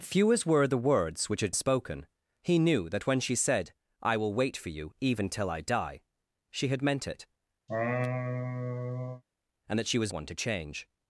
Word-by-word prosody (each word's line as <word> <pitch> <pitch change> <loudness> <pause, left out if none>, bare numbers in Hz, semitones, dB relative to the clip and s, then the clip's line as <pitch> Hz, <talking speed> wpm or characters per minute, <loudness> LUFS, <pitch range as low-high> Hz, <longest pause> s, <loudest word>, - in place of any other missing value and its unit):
Few 205 +5 +5
as 225 -7 +2
were 150 -3 +6
the 135 -1 +1
words 115 - +2
which 105 - -1
had 105 -4 0
spoken, 90 - 0 0.4
he 175 -1 +4
knew 155 - +4
that 105 +8 -4
when 135 -1 +4
she 125 0 0
said, 120 - +2 0.3
"I 115 -1 +2
will 110 -1 0
wait 130 +4 +1
for 90 - -8
you 75 -1 -10
even 120 -7 +1
till 100 -1 -3
I 80 -1 -4
die," - - -2 0.5
she 140 - -2
had 135 0 0
meant 140 -1 0
it, - - -9 2.4
and 105 - 0
that 115 - 0
she 120 +3 +2
was 110 -2 -1
one 80 -4 -8
to 85 - -10
change. 80 -6 -4
115 Hz, 185 wpm, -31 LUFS, 95-135 Hz, 2.4 s, were